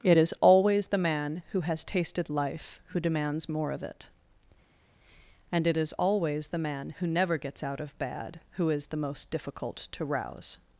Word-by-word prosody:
It 175 Hz, -4 st, +8 dB
is 160 Hz, 0 st, +6 dB
always 200 Hz, +2 st, +8 dB
the 200 Hz, -, +1 dB
man 155 Hz, -1 st, 0 dB
who 190 Hz, -, -1 dB
has 160 Hz, -1 st, -1 dB
tasted 175 Hz, -3 st, -1 dB
life 145 Hz, +1 st, -4 dB
who 175 Hz, -, -2 dB
demands 155 Hz, -1 st, -1 dB
more 155 Hz, -1 st, -1 dB
of -, -, -5 dB
it. -, -, -10 dB, 1.5 s
And 170 Hz, -1 st, +2 dB
it 165 Hz, -1 st, +3 dB
is 155 Hz, -1 st, +1 dB
always 165 Hz, -6 st, +1 dB
the 170 Hz, +2 st, -4 dB
man 150 Hz, -2 st, -4 dB
who 180 Hz, -, -1 dB
never 170 Hz, 0 st, +2 dB
gets 140 Hz, -1 st, -8 dB
out 140 Hz, +1 st, -4 dB
of 150 Hz, -2 st, -10 dB
bad 155 Hz, +4 st, -6 dB
who 170 Hz, -3 st, +1 dB
is 145 Hz, -1 st, -1 dB
the 155 Hz, -, -6 dB
most 145 Hz, -2 st, -3 dB
difficult -, -, -7 dB
to -, -, -4 dB
rouse. -, -, -3 dB
160 Hz, 185 wpm, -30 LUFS, 150-175 Hz, 1.5 s, It